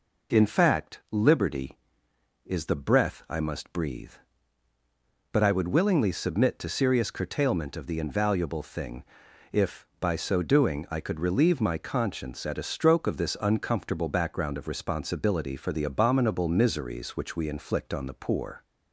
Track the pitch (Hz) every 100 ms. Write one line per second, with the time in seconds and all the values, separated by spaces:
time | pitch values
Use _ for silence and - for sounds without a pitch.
0 | _ _ _ 113 107 - 170 82 - -
1 | _ 107 117 156 87 69 67 - _ _
2 | _ _ _ _ - 90 - 78 69 127
3 | 85 - - 80 78 73 - 90 78 60
4 | 55 - _ _ _ _ _ _ _ _
5 | _ _ _ 107 104 92 87 143 202 175
6 | 104 90 92 82 123 - 85 - 131 127
7 | - - 92 - 143 92 71 82 71 80
8 | 78 101 104 95 80 80 - - 65 62
9 | - - - - - 104 95 - _ _
10 | 90 85 - 90 80 147 110 73 - 80
11 | - 78 87 98 170 147 101 82 - 131
12 | 113 - 65 - 76 76 - - 160 165
13 | - 76 82 - 104 110 - 117 - 80
14 | 80 90 85 - 76 73 78 73 - 78
15 | - 82 107 87 69 67 - 76 73 69
16 | 117 131 117 90 85 87 120 78 64 60
17 | 57 - 71 - 78 73 - 85 - 76
18 | 67 65 - 90 53 - _ _ _